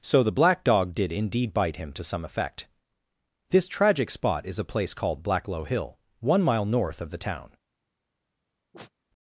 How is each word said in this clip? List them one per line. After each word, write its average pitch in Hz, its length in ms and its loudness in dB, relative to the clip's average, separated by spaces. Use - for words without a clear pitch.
So 135 220 4
the 110 80 4
"Black 170 320 4
Dog" 92 320 4
did 92 160 0
indeed 107 420 -2
bite 90 220 0
him 76 180 -10
to 90 100 -8
some 82 220 -4
effect. - 420 -6
This 185 160 4
tragic 170 420 2
spot 80 360 -2
is 90 120 -4
a 101 80 -2
place 101 280 -2
called 82 300 -4
Blacklow 87 440 -2
Hill, 92 320 -4
one 160 220 2
mile 117 240 2
north 104 360 -2
of 82 100 -8
the 90 80 -8
town. 71 320 -8